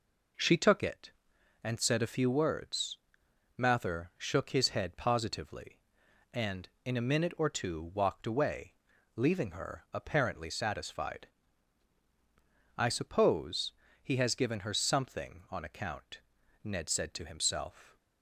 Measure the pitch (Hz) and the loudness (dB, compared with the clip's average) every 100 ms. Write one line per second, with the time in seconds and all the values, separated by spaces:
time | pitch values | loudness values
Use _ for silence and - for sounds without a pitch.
0 | _ _ _ - - 165 - 196 87 - | _ _ _ -4 4 6 8 6 2 -4
1 | - _ _ _ _ _ 110 113 - 113 | -18 _ _ _ _ _ -6 0 2 2
2 | 113 - 127 135 156 85 - - - - | 0 2 2 4 0 -2 -4 -6 -6 -8
3 | _ _ _ _ _ - 123 120 98 85 | _ _ _ _ _ 0 2 4 0 -4
4 | 87 _ - 147 - 135 123 117 92 - | -6 _ 0 0 2 2 2 2 -2 0
5 | 123 120 113 - 78 62 64 - _ _ | 2 2 2 -4 -8 -12 -14 -20 _ _
6 | _ _ _ 120 107 92 85 _ - 123 | _ _ _ -4 -2 -4 -10 _ -4 -2
7 | 120 151 170 - 151 - 95 80 85 101 | 2 2 0 0 -2 0 -4 -4 -4 0
8 | 95 - 120 113 139 67 - _ _ _ | 0 0 -2 0 0 -2 -10 _ _ _
9 | _ - 139 185 113 85 78 - _ 104 | _ 0 2 2 -2 -6 -10 -10 _ -8
10 | - 156 117 - 80 - 110 104 - - | 0 0 2 -2 -8 -4 -2 -4 -8 -6
11 | 71 - - _ _ _ _ _ _ _ | -6 -6 -16 _ _ _ _ _ _ _
12 | _ _ _ _ _ _ _ - 120 - | _ _ _ _ _ _ _ -2 -2 -2
13 | - - 208 92 69 - - _ _ _ | -2 4 4 4 -2 -4 -4 _ _ _
14 | - 127 123 - 123 110 101 98 - 143 | -2 0 2 2 0 -2 -4 -2 2 0
15 | 127 - 65 82 - 92 82 - 95 67 | 0 -8 -10 -14 -10 -8 -8 -6 -6 -6
16 | _ - _ _ _ _ 107 92 82 - | _ -20 _ _ _ _ -6 -4 -2 -2
17 | 80 - 80 78 - 80 69 - - _ | -4 -8 -12 -2 0 0 -6 -12 -20 _
18 | _ _ | _ _